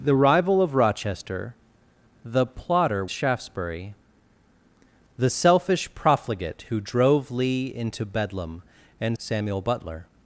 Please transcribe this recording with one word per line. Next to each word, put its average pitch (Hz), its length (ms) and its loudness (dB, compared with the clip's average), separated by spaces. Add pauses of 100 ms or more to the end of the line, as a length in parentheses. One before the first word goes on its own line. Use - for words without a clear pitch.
the 139 120 4
rival 175 480 4
of 156 100 0
Rochester, 107 800 0 (720)
the 123 220 0
plotter 127 640 0
Shaftesbury, 98 840 -4 (1200)
the 127 120 2
selfish 180 640 2
profligate 104 720 -2
who 110 140 -2
drove 127 500 2
Lee 131 420 -2
into 113 300 -6
Bedlam 95 600 -6 (360)
and 113 180 -2
Samuel 104 440 -4
Butler. 87 440 -4 (200)